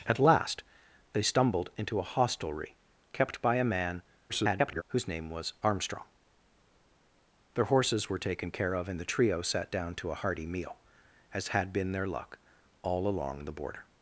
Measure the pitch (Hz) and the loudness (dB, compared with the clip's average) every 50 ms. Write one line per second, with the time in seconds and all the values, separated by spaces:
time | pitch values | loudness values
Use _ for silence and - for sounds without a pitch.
0 | - - 117 117 135 156 160 - - - - - - _ - - _ _ - _ | 2 2 4 8 8 8 8 8 4 0 -4 -6 -8 _ -20 -20 _ _ -20 _
1 | _ _ - 110 101 - - 131 131 127 92 87 78 - _ - 107 - 113 101 | _ _ -2 0 0 4 4 6 4 6 4 2 -2 -2 _ -8 -6 -2 -2 -2
2 | 90 - - 131 123 120 - - 101 80 76 76 - - - _ _ _ _ _ | -2 -2 2 2 2 2 2 -4 -4 -6 -4 -6 -8 -10 -12 _ _ _ _ _
3 | _ _ - - 135 - - - - 120 117 123 123 120 98 92 90 87 87 90 | _ _ -2 -2 -2 -2 0 0 2 2 4 4 2 2 2 0 0 -2 -4 -6
4 | - _ _ _ _ _ - - 113 107 95 95 - - - 82 - _ - 123 | -10 _ _ _ _ _ -4 0 2 2 4 4 2 0 0 -8 -8 _ -2 -2
5 | - - 85 80 80 80 80 82 82 - - _ - 107 104 92 - - - - | -2 -2 -6 -6 -6 -6 -8 -8 -8 -8 -8 _ 0 2 2 2 -2 -6 -6 -10
6 | - _ _ _ _ _ _ _ _ _ _ _ _ _ _ _ _ _ _ _ | -10 _ _ _ _ _ _ _ _ _ _ _ _ _ _ _ _ _ _ _
7 | _ _ _ _ _ _ _ _ _ _ _ - 110 - 139 131 123 - 117 107 | _ _ _ _ _ _ _ _ _ _ _ 0 2 4 4 4 4 2 0 -2
8 | - - 98 90 - 98 90 - - 87 - - 98 90 92 90 87 95 92 80 | -2 -4 -6 -4 -2 -4 -4 -4 -6 -8 -4 -2 -2 0 0 -2 -4 -4 -6 -6
9 | 87 - - - 123 107 90 82 87 - - 92 87 - - 95 87 87 87 - | -6 -4 2 4 4 4 4 0 -2 -2 -2 -2 -4 -2 -4 -4 -4 -4 -6 -6
10 | - - 76 - - 98 85 78 80 82 90 92 80 71 - _ _ _ _ _ | -6 -6 -6 -2 -2 -2 -2 -2 -4 -6 -4 -4 -6 -6 -10 _ _ _ _ _
11 | _ - _ _ _ _ - 98 - - - 101 92 95 95 101 92 95 95 95 | _ -20 _ _ _ _ -8 -6 -6 -2 -2 -2 -2 0 -2 -2 -2 0 -2 -2
12 | 95 98 82 62 - - - _ _ _ _ _ _ _ _ _ - 92 90 90 | -2 -4 -4 -6 -8 -10 -18 _ _ _ _ _ _ _ _ _ -4 -2 -2 0
13 | 95 101 98 90 71 69 69 71 73 76 76 78 73 - - - - _ _ _ | 0 0 0 0 -2 -4 -6 -6 -8 -10 -8 -6 -8 -8 -8 -10 -16 _ _ _